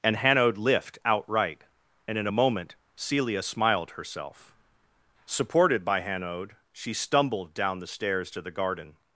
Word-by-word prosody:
And 110 Hz, 0 st, +4 dB
Hanaud 125 Hz, -3 st, +5 dB
lift 125 Hz, +6 st, +1 dB
outright, -, -, +1 dB, 0.4 s
and 110 Hz, 0 st, -2 dB
in 105 Hz, -, -2 dB
a 100 Hz, -, -1 dB
moment 110 Hz, -5 st, +1 dB, 0.2 s
Celia 120 Hz, -9 st, -1 dB
smiled 110 Hz, -7 st, +1 dB
herself. -, -, -11 dB, 0.7 s
Supported 170 Hz, -, +3 dB
by 100 Hz, -1 st, +1 dB
Hanaud 90 Hz, 0 st, -6 dB, 0.2 s
she 115 Hz, -, -7 dB
stumbled 120 Hz, -, +1 dB
down 95 Hz, -1 st, -2 dB
the 90 Hz, -, -12 dB
stairs 95 Hz, -2 st, -3 dB
to -, -, -8 dB
the 90 Hz, -, -10 dB
garden. 90 Hz, -5 st, -5 dB
100 Hz, 145 wpm, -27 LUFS, 95-120 Hz, 0.7 s, Hanaud